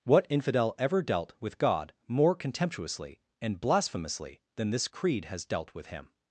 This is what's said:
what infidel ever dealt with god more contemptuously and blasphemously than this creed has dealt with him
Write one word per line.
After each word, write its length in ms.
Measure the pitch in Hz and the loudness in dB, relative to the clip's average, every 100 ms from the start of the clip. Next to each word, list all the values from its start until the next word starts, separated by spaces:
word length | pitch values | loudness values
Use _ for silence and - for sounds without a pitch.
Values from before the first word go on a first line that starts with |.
what 220 | - 160 - | 6 6 6
infidel 440 | 143 135 123 113 - | 0 2 2 0 0
ever 240 | 135 190 | 0 0
dealt 300 | 147 92 82 - | 0 -2 -2 -8
with 160 | 110 - | -10 0
god 340 | 135 85 76 _ - | 0 0 -4 _ -4
more 260 | 127 156 | 4 4
contemptuously 880 | 180 139 - 170 - 82 - 73 71 _ _ | 4 -4 -2 -4 -4 -8 -8 -10 -14 _ _
and 180 | 113 95 | -6 -2
blasphemously 800 | 123 190 190 92 80 - 73 69 _ - | 2 2 2 -6 -6 -8 -10 -14 _ -4
than 140 | 107 | -2
this 180 | 120 | -2
creed 400 | - - 185 117 | -4 -2 -2 0
has 220 | - 92 - | -4 -10 -4
dealt 260 | 90 80 | -4 -4
with 140 | 82 - | -14 -12
him 240 | 80 69 _ _ | -14 -14 _ _